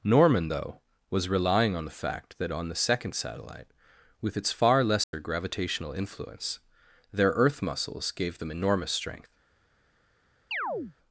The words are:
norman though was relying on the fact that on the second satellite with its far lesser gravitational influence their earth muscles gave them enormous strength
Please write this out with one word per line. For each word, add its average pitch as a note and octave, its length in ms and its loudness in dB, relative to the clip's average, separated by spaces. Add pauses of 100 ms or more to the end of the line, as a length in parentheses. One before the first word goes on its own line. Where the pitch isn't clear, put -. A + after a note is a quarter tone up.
norman A2+ 460 6
though - 320 -4 (300)
was F#2 180 0
relying F#2+ 480 2
on D#2+ 80 -4
the D2+ 160 -10
fact - 380 -6
that D#2+ 140 -4
on E2 180 -4
the E2+ 60 -6
second - 380 -2
satellite - 600 -10 (480)
with G#2+ 160 -2
its - 140 -2
far B2+ 300 6
lesser G#2 380 0
gravitational E2+ 720 -4
influence - 680 -6 (520)
their G2 200 4
earth C#3 300 2
muscles - 500 -4
gave F2 260 -4
them D#2 140 -6
enormous F2+ 400 2
strength - 380 -8 (1800)